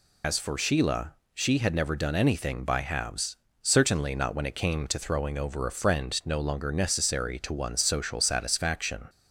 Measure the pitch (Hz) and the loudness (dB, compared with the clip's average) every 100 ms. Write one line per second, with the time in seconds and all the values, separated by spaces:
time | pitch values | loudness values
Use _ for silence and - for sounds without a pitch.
0 | _ _ 76 - - 69 - 151 98 60 | _ _ -2 -2 -2 -2 2 4 4 2
1 | 57 - _ - - 135 113 82 76 76 | -4 -12 _ -2 2 2 2 2 0 0
2 | 76 80 135 92 73 62 65 64 65 69 | 0 4 4 2 -2 -4 0 0 0 -4
3 | 58 - - - _ _ - 135 135 82 | -4 -6 -6 -8 _ _ 4 4 6 2
4 | 71 67 64 71 69 - 92 78 71 - | 0 -2 -2 -2 -4 0 0 0 -2 -4
5 | - 76 71 71 71 67 64 - 104 78 | 0 0 0 -2 -2 -2 -4 0 2 2
6 | 65 - - 76 73 71 71 78 92 - | 0 -4 -2 0 0 -2 -2 0 0 2
7 | - 71 62 62 - 73 62 60 - 76 | 0 0 -4 -6 -6 -4 -2 0 0 0
8 | - 57 - 60 62 - 82 80 - 57 | -2 -2 0 0 0 0 0 -2 -4 -6
9 | 60 _ _ | -12 _ _